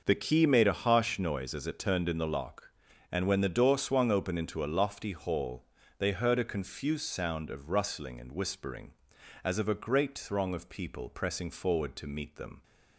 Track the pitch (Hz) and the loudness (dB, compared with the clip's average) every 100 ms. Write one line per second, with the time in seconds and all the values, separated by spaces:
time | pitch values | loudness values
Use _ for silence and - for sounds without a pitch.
0 | - 202 - 160 156 127 104 87 120 117 | 2 0 4 4 6 8 6 4 4 4
1 | 110 - 87 69 65 76 76 - 104 92 | 4 -2 0 -2 -4 -4 -6 -4 0 2
2 | 87 82 80 76 64 - - _ _ - | 2 0 0 -2 -4 -12 -20 _ _ -20
3 | _ 87 92 98 98 87 127 139 - 135 | _ -2 2 2 2 4 4 4 2 2
4 | 123 101 92 85 82 80 73 85 101 - | 4 2 0 -4 -4 -4 -2 0 0 -2
5 | 107 85 - 80 65 62 _ _ _ _ | -8 -6 -2 -2 -2 -8 _ _ _ _
6 | 101 90 120 123 117 101 92 - 139 156 | -2 0 0 0 -2 -6 -6 -6 -4 -4
7 | - - 87 80 78 71 71 98 98 - | -4 -4 -2 -2 -6 -8 0 0 0 -6
8 | 69 60 62 76 95 - 67 58 53 _ | -8 -10 -8 -4 -4 -4 -8 -10 -14 _
9 | _ _ - - - 92 104 104 - 131 | _ _ -20 -6 -2 0 0 -2 2 2
10 | 143 - - 101 95 87 - - 85 - | 2 -6 -4 -2 0 -2 -6 -8 -8 -6
11 | 62 - 92 - 87 - 92 82 71 - | -10 -4 -4 -4 -8 -4 0 0 0 -6
12 | 76 73 71 - 65 - _ _ _ | -8 -6 -8 -10 -12 -14 _ _ _